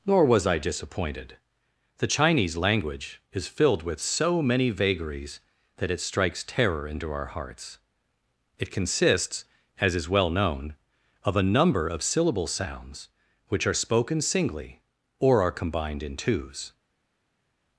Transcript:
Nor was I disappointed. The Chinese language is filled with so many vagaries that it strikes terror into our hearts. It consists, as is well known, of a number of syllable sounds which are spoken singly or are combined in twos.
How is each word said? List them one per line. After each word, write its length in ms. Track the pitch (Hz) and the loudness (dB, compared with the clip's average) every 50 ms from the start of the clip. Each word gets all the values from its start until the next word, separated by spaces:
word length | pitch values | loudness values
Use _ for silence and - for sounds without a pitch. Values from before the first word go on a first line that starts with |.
| _ | _
Nor 200 | 196 196 190 156 | 4 6 6 8
was 220 | 127 120 104 85 | 8 6 6 6
I 100 | 95 87 | 4 2
disappointed. 800 | 78 - 87 76 - - - - - 87 76 71 73 67 - - _ _ _ _ _ _ _ _ _ _ _ _ - | 2 0 -2 -4 -4 -8 -8 -4 -4 -4 -4 -4 -8 -12 -14 -20 _ _ _ _ _ _ _ _ _ _ _ _ -4
The 80 | 127 | -2
Chinese 500 | - - - 151 165 165 139 95 82 76 | -2 2 2 4 4 4 4 2 0 0
language 680 | 82 85 98 110 110 82 73 69 69 - - - - _ _ | 0 2 2 2 2 0 -4 -6 -8 -10 -14 -14 -18 _ _
is 160 | - 95 85 - | -8 -6 -6 -6
filled 340 | - - 151 143 107 82 | 0 2 2 2 2 2
with 180 | 80 85 80 - | -2 -6 -6 -4
so 420 | - - - - 151 175 175 170 | -4 -4 -2 0 0 2 2 2
many 280 | 151 123 123 127 131 123 | 2 2 2 2 2 0
vagaries 720 | 101 87 101 98 95 82 82 78 73 69 71 - - - _ _ _ _ _ _ _ | 2 2 2 2 2 0 -2 -6 -6 -8 -10 -12 -14 -18 _ _ _ _ _ _ _
that 140 | - 98 87 | -6 -2 -2
it 100 | 90 85 | -2 -2
strikes 440 | - - - 104 95 90 - - - | -4 -4 0 0 0 0 0 -6 -12
terror 440 | - - - 123 101 82 73 71 76 | -6 0 2 2 2 0 -2 -6 -6
into 240 | 78 78 82 78 | -6 -6 -6 -4
our 140 | 73 71 71 | -4 -6 -6
hearts. 520 | - - 78 71 62 - - - - - _ _ _ _ _ _ _ _ _ _ _ _ _ _ _ _ _ | -6 -8 -10 -10 -10 -12 -16 -18 -18 -18 _ _ _ _ _ _ _ _ _ _ _ _ _ _ _ _ _
It 140 | - - | -8 -6
consists, 720 | - - 90 85 - - 180 156 104 87 - - - - - _ _ _ _ _ _ - | -4 -4 -4 -2 0 2 4 4 4 2 0 -6 -8 -12 -14 _ _ _ _ _ _ 0
as 160 | 104 95 87 | 0 0 0
is 120 | 90 80 85 | 0 -2 2
well 220 | 95 101 92 82 | 2 2 2 2
known, 460 | 82 95 104 87 73 67 71 76 76 _ _ _ _ _ _ _ _ _ _ | 2 2 0 0 -2 -4 -8 -10 -12 _ _ _ _ _ _ _ _ _ _
of 120 | 104 92 | 0 0
a 60 | 101 | 2
number 460 | 95 95 101 131 165 185 127 90 78 82 | 2 4 4 4 4 4 2 2 -2 -2
of 140 | 85 82 | -4 -4
syllable 440 | - - - 156 170 170 127 95 82 | -4 -2 0 2 0 2 0 0 -4
sounds 640 | 73 - - 95 76 69 64 62 65 69 - - _ _ _ _ _ _ _ _ _ | -4 -4 -6 -6 -8 -8 -12 -14 -16 -16 -18 -20 _ _ _ _ _ _ _ _ _
which 180 | 107 92 - | -4 0 0
are 80 | 104 85 | 0 0
spoken 480 | - - - 113 117 - - 160 160 | -2 -2 2 2 2 2 2 -2 -2
singly 600 | 143 - - 190 170 123 78 76 67 67 - _ _ _ _ _ _ _ _ _ | -2 -2 -2 -2 -2 -2 -4 -6 -12 -12 -16 _ _ _ _ _ _ _ _ _
or 240 | 135 135 127 110 | 4 4 6 6
are 100 | 92 87 | 4 2
combined 500 | - - 98 82 78 82 78 76 76 73 | 0 -2 -4 -2 -2 -2 -4 -4 -6 -6
in 140 | 76 73 71 | -6 -8 -8
twos. 560 | - - 131 110 78 65 67 69 - - - _ _ _ _ _ _ _ _ _ _ _ _ _ _ _ _ _ _ _ _ _ | -4 -2 0 0 0 -2 -8 -12 -14 -14 -14 _ _ _ _ _ _ _ _ _ _ _ _ _ _ _ _ _ _ _ _ _